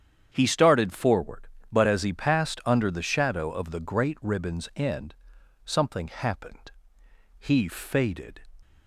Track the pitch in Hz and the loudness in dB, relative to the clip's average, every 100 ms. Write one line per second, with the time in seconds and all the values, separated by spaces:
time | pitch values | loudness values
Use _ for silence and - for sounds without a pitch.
0 | _ _ _ - 127 - 165 135 104 - | _ _ _ 0 0 6 6 8 2 0
1 | 131 107 78 - - - - 110 110 101 | 2 2 0 -12 -16 -20 0 4 4 4
2 | 101 87 147 160 156 - - 120 107 85 | 0 -2 0 0 0 -4 0 2 2 -2
3 | 82 - 139 87 80 90 82 85 82 98 | -2 0 0 -2 -4 -4 -6 -8 -4 -2
4 | 139 156 104 101 87 85 - - 143 73 | -2 -4 -4 -2 -2 -6 -8 -6 -4 -4
5 | 73 - - - - _ - - 147 98 | -10 -18 -20 -20 -20 _ -4 -2 -2 -4
6 | 80 - 123 92 - - - - _ _ | -8 -6 -6 -6 -12 -18 -20 -20 _ _
7 | - - _ - - 143 90 - - 139 | -20 -20 _ -16 0 2 2 -6 -4 -2
8 | 123 87 57 - - - - - | 0 -4 -12 -18 -20 -20 -20 -20